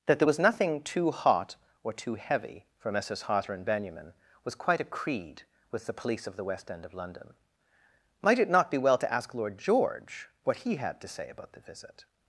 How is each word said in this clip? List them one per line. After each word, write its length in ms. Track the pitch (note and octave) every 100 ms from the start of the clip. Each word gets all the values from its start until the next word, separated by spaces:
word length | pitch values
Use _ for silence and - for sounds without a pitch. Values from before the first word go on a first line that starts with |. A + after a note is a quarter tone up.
| -
That 120 | D3
there 80 | D#3
was 140 | D3
nothing 420 | G3 A#3 F#3+ D3+
"too 300 | - F3 E3+
hot 440 | - C#3+ F#2 G2 - _ _
or 100 | A2+
too 220 | - - G#2+
heavy" 500 | - C#3 - - _ _
for 140 | A2+
Messrs. 300 | G2+ - G2+
Harter 320 | - G#2 -
and 120 | F#2+ F#2+
Benjamin 480 | G#2+ G2 D#2+ D#2+ - _ _
was 120 | - -
quite 240 | - E3+
a 60 | C#3+
creed 580 | - - A#2+ E2 - - _ _
with 140 | A2+ -
the 80 |
police 320 | - B2 A2 -
of 100 | F#2+
the 80 |
west 280 | G2 F#2 -
end 140 | F2 F2
of 80 |
London. 400 | F#2 F2+ F2+ - _ _ _ _ _ _ _ _ _
Might 180 | G3 A#3+
it 100 | G3
not 220 | F3+ -
be 60 | C#3
well 200 | C3+ B2+
to 160 | -
ask 200 | A#2+ -
Lord 240 | B2 G#2 G2
George 720 | - B3 - - - - - _
what 140 | - -
he 180 | A#3+ E3
had 240 | G#2 -
to 60 | G2
say 220 | - C2
about 240 | - -
the 60 | -
visit? 460 | - E2 - - - _